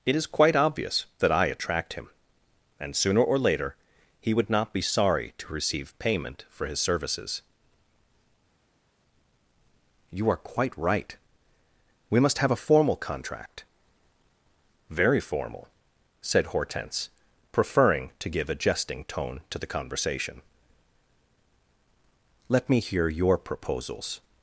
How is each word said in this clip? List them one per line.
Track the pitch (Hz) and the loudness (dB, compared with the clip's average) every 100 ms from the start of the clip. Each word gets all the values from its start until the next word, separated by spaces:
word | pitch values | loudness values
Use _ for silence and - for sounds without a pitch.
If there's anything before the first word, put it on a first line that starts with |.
It | - | 0
is | 147 | -2
quite | - - 156 | -2 4 6
obvious | 151 156 147 - - - _ | 6 2 0 -4 -4 -6 _
that | 90 | 2
I | 80 | 4
attract | 82 65 - 82 - | 2 -2 -4 -4 -4
him; | - - _ _ _ _ _ _ _ | -12 -14 _ _ _ _ _ _ _
and | 73 | -8
sooner | 71 98 101 | -2 2 2
or | 123 135 | 2 2
later | 117 76 69 - _ _ _ _ | 2 0 -4 -10 _ _ _ _
he | 110 | -2
would | 110 107 | 0 2
not | 107 110 | 0 0
be | 98 | -4
sorry | - - 101 78 58 - | -2 2 2 2 -2 -12
to | - | -10
receive | 78 - 76 69 _ | -6 -4 -6 -10 _
payment | 113 98 65 67 - | -2 -2 -4 -12 -20
for | - 73 | -8 -6
his | 73 | -4
services.' | - 85 69 - 52 - _ _ _ _ _ _ _ _ _ _ _ _ _ _ _ _ _ _ _ _ _ _ _ _ _ _ _ | -2 -2 -2 -8 -8 -12 _ _ _ _ _ _ _ _ _ _ _ _ _ _ _ _ _ _ _ _ _ _ _ _ _ _ _
You | 90 110 | -2 0
are | 87 | 0
quite | - - 131 | -4 -2 -2
right. | - 85 101 - - _ _ _ _ _ _ _ _ _ | -2 0 0 -2 -20 _ _ _ _ _ _ _ _ _
We | 113 | 4
must | 139 - | 4 2
have | 135 | 0
a | 120 | 0
formal | - 151 147 95 | 4 6 6 0
contract." | - 69 - - - - - _ _ _ _ _ _ _ _ _ _ _ _ | -4 -8 -8 -12 -12 -20 -20 _ _ _ _ _ _ _ _ _ _ _ _
"Very | 82 101 131 | 2 2 2
formal," | - 71 58 50 - _ _ _ _ _ | 0 -6 -6 -12 -18 _ _ _ _ _
said | - 95 78 | 0 0 2
Hortense, | 82 73 - 55 - - _ _ _ _ | -4 -4 -8 -8 -10 -10 _ _ _ _
preferring | - - - 120 73 65 _ | 0 2 4 4 4 -4 _
to | 92 | -6
give | 82 73 | -4 -4
a | 78 | 0
jesting | 101 90 - 64 - | 0 0 -4 -10 -8
tone | - 67 64 _ | -6 -6 -8 _
to | 71 | -10
the | 71 | -6
conversation. | 76 64 65 - 69 - 71 _ _ _ _ _ _ _ _ _ _ _ _ _ _ _ _ _ _ _ _ _ | -8 -6 -4 -4 -4 -8 -10 _ _ _ _ _ _ _ _ _ _ _ _ _ _ _ _ _ _ _ _ _
"Let | 123 - | 0 4
me | 123 | 2
hear | - 92 82 | 2 0 0
your | 80 92 92 | 2 4 4
proposals." | - - - 65 - 107 - - _ _ | 0 -6 -4 -4 -6 -10 -10 -12 _ _